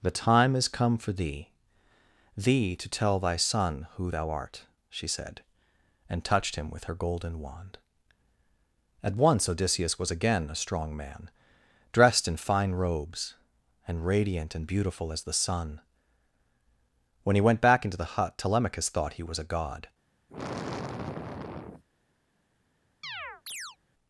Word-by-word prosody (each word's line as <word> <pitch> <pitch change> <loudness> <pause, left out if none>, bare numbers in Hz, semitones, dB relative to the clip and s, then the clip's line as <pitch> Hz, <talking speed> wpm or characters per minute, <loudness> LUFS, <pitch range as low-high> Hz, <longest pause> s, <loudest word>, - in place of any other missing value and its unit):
"The - - 0
time 120 +3 +6
is 130 0 +4
come 120 -2 +2
for 105 -2 -5
thee 75 -6 -6 0.9
thee 105 -3 +2
to - - -9
tell 100 -2 +1
thy 90 -2 0
son 85 - +1
who 90 -2 -4
thou 80 -2 -3
art," 75 -5 -8 0.2
she - - -8
said, - - -4 0.7
and 85 -1 -5
touched - - +2
him 75 +1 -7
with 80 - -13
her 80 - -6
golden 85 -1 -5
wand. 85 +7 -14 1.2
At 100 0 -2
once 125 - +6
Odysseus 90 -1 +1
was 90 0 -1
again 85 -3 +1
a - - -10
strong 80 -1 -3
man, 70 -2 -13 0.6
dressed 120 -5 +7
in 80 - -3
fine 100 +2 +1
robes, 85 -3 -3 0.5
and 85 0 -5
radiant 95 -5 0
and 80 -1 -7
beautiful 95 -4 -3
as 80 0 -5
the - - -10
sun. 80 -3 0 1.4
When 100 - +3
he 100 - +6
went 115 +1 +5
back 125 +1 +8
into 100 -4 -4
the 85 -2 -7
hut - - -1
Telemachus - - +1
thought - - -3
he 85 - -11
was 80 -1 -5
a 80 - -8
god. 80 -2 -6
90 Hz, 135 wpm, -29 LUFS, 80-100 Hz, 1.4 s, back